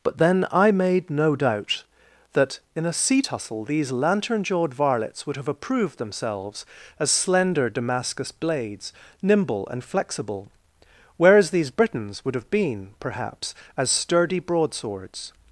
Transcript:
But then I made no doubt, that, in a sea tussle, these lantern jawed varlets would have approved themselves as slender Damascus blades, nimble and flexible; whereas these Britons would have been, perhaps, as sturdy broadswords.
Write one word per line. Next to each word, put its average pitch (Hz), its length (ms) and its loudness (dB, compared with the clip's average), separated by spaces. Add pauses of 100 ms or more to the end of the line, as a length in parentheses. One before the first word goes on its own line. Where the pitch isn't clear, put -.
But - 140 -2
then 180 340 4
I 202 200 4
made 185 380 0
no 151 260 2
doubt, 117 480 -2 (500)
that, 135 260 2 (160)
in 160 100 -4
a 170 80 -2
sea - 280 2
tussle, 110 460 -2
these 147 260 -2
lantern 196 520 0
jawed 170 320 -2
varlets 127 520 0
would 143 100 -6
have 139 120 -6
approved 214 500 -2
themselves 104 680 -8 (340)
as 147 100 0
slender 180 600 2
Damascus 123 600 -4
blades, 127 600 -6 (300)
nimble 185 500 2
and 123 120 -6
flexible; 104 680 -6 (640)
whereas 185 340 8
these 160 220 0
Britons 113 520 -2
would 131 120 -2
have 120 140 -6
been, 120 400 -2 (100)
perhaps, - 540 -8 (220)
as 131 140 -2
sturdy 175 500 0
broadswords. 123 920 -4 (200)